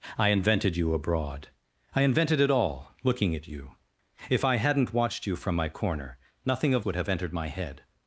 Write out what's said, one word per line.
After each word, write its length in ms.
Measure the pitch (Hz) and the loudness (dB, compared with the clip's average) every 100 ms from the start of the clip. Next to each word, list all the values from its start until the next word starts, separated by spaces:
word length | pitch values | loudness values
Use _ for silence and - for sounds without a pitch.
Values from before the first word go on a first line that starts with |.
| - - | -10 0
I 120 | 104 | 2
invented 480 | 101 92 107 98 85 | 4 4 2 2 0
you 180 | 82 | 0
abroad; 540 | 80 82 82 73 69 - _ _ _ _ | 0 0 -2 -2 -6 -12 _ _ _ _
I 60 | 135 | 0
invented 380 | 139 127 156 147 | 2 2 2 2
it 100 | 139 | 4
all, 420 | 131 90 69 69 _ | 4 2 -2 -12 _
looking 320 | 123 123 95 | -2 2 0
at 120 | 80 - | 0 -6
you. 260 | 67 67 - _ _ _ _ - | -10 -12 -18 _ _ _ _ -2
If 140 | 127 | 0
I 120 | 135 | 2
hadn't 380 | 120 135 139 117 | 2 2 2 2
watched 340 | 117 117 - 104 | 0 0 -2 -4
you 80 | |
from 200 | 87 - | -4 -2
my 140 | 85 80 | 0 -2
corner, 480 | - 104 76 67 - _ _ | -2 -2 -2 -6 -14 _ _
nothing 280 | 131 123 151 | -4 0 0
of 120 | 127 104 | 0 0
would 80 | |
have 140 | 90 85 | -2 -2
entered 260 | 90 90 | -2 -2
my 140 | 85 78 | -4 -4
head!" 340 | 85 80 67 _ _ | -6 -8 -8 _ _